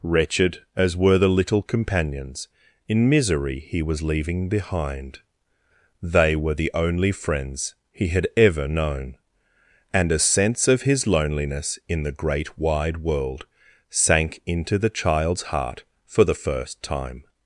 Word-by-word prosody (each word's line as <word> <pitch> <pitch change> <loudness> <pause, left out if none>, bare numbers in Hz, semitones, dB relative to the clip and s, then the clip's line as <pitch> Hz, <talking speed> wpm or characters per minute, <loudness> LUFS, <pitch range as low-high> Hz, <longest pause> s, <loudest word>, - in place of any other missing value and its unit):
Wretched 85 +2 +1 0.2
as 90 -2 +1
were 95 +1 +5
the 100 0 +5
little 95 +3 +2
companions 80 - -3 0.4
in 110 +3 +3
misery 80 - +2
he 80 +3 -5
was 80 0 -3
leaving 80 +4 -3
behind, 80 -10 -5 0.8
they 85 -3 +4
were 75 0 -2
the 80 +3 -2
only 85 +4 +1
friends 70 -6 -4 0.2
he - - -3
had 90 +2 0
ever 95 -12 +5
known; 70 -4 -4 0.8
and 90 -3 +2
a 80 - +3
sense 100 +9 +4
of 130 -1 +5
his 135 0 +2
loneliness 75 -6 -1
in 85 -2 -3
the 75 -1 -4
great 75 +1 -4
wide 80 +1 -1
world, 70 -5 -4 0.5
sank 80 0 +3
into 85 +4 -1
the 110 - +1
child's 80 -3 -1
heart - - -4 0.2
for - - +5
the - - +1
first - - -6
time. 65 -3 -7
80 Hz, 140 wpm, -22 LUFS, 75-95 Hz, 0.8 s, were